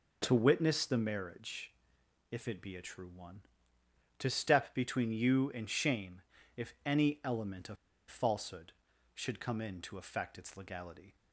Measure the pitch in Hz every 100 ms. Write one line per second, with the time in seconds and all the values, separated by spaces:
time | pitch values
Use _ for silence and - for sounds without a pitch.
0 | _ _ - 123 120 156 160 156 - 123
1 | 107 104 90 85 113 - - _ _ _
2 | _ _ _ 117 - 95 101 92 - -
3 | 90 90 87 101 - _ _ _ _ _
4 | _ _ 131 - - 147 - - 120 135
5 | 117 110 123 131 135 120 107 - 156 117
6 | 95 90 _ - - - 117 - 143 147
7 | 147 147 135 117 101 92 90 101 _ _
8 | - - 123 104 - 85 85 _ _ _
9 | _ - - 107 - 110 110 92 - 98
10 | - - 87 - - - 92 90 87 78
11 | 92 _ _